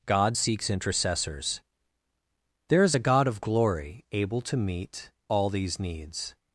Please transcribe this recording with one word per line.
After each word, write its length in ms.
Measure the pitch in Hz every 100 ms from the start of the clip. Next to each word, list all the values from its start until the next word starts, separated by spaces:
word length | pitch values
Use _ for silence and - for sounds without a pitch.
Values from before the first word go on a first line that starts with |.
God 320 | - 98 104
seeks 360 | 117 - 110 -
intercessors. 880 | 95 98 - 95 85 - 73 - - _ _ _ _ _ _ _ _ _ _ _
There 140 | 165
is 120 | 190
a 60 | 143
God 280 | 117 131 131
of 140 | 107
glory 640 | 110 113 113 82 73 104 _
able 280 | 104 101 117
to 140 | - 135
meet 540 | 98 90 95 - - _ _
all 220 | 104 101
these 300 | 98 92 -
needs. 560 | 92 80 76 - - _ _